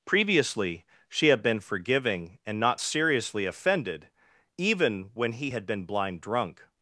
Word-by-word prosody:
Previously 115 Hz, -, +2 dB, 0.2 s
she -, -, +3 dB
had -, -, +6 dB
been 115 Hz, -2 st, +2 dB
forgiving 100 Hz, -3 st, -2 dB
and 105 Hz, 0 st, -5 dB
not 120 Hz, +2 st, +2 dB
seriously 120 Hz, -10 st, +1 dB
offended, 185 Hz, -, -1 dB, 0.5 s
even 170 Hz, -, +1 dB
when 120 Hz, 0 st, -1 dB
he 140 Hz, +4 st, -5 dB
had 115 Hz, -6 st, -6 dB
been 100 Hz, -4 st, -4 dB
blind 95 Hz, -3 st, -3 dB
drunk. 110 Hz, 0 st, -3 dB
115 Hz, 140 wpm, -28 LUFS, 100-135 Hz, 0.5 s, had